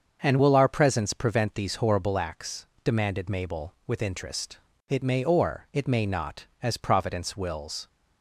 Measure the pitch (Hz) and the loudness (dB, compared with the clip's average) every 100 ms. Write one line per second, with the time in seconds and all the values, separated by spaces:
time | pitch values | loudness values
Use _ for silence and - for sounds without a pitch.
0 | _ _ 151 131 139 135 135 - - 120 | _ _ 2 6 6 6 4 4 4 4
1 | 104 - 123 110 107 - 98 - 113 101 | -2 -2 0 2 0 -2 -6 -2 2 2
2 | 98 98 82 - - - - _ - 113 | 2 -2 -4 -8 -12 -12 -16 _ -2 0
3 | 104 95 92 95 90 85 76 _ - 120 | 0 -2 -4 -4 -4 -6 -8 _ -6 -4
4 | 101 90 65 - - - _ _ _ 135 | -4 -6 -8 -10 -10 -14 _ _ _ -2
5 | 131 131 131 151 90 62 - 143 135 120 | 0 0 2 2 2 -4 -6 -6 0 0
6 | 104 90 76 - - _ 120 - - 101 | 0 -2 -6 -10 -20 _ -6 -4 2 2
7 | 90 90 87 - 90 78 76 - - _ | 2 -6 -8 -6 -6 -6 -8 -12 -14 _
8 | _ _ | _ _